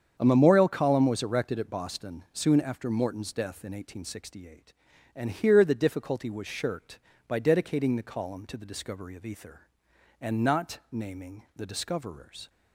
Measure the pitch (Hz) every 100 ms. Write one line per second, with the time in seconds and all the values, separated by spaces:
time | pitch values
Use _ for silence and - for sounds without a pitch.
0 | _ _ 123 127 151 190 190 - 143 139
1 | 135 117 110 120 - 113 101 101 90 -
2 | 98 87 - - 156 147 - - 123 110
3 | 120 107 104 - 98 - 104 101 101 104
4 | 87 90 - 101 87 80 _ _ _ _
5 | _ - 117 95 220 208 180 120 156 143
6 | - 131 120 104 101 - 131 87 _ -
7 | _ _ _ 117 120 165 - 147 135 120
8 | - 123 92 95 104 113 104 98 - 98
9 | 90 92 110 104 82 - _ _ _ _
10 | _ _ 113 113 123 151 170 - _ 117
11 | 101 92 90 101 _ - 104 101 - 175
12 | 120 73 - - - _ _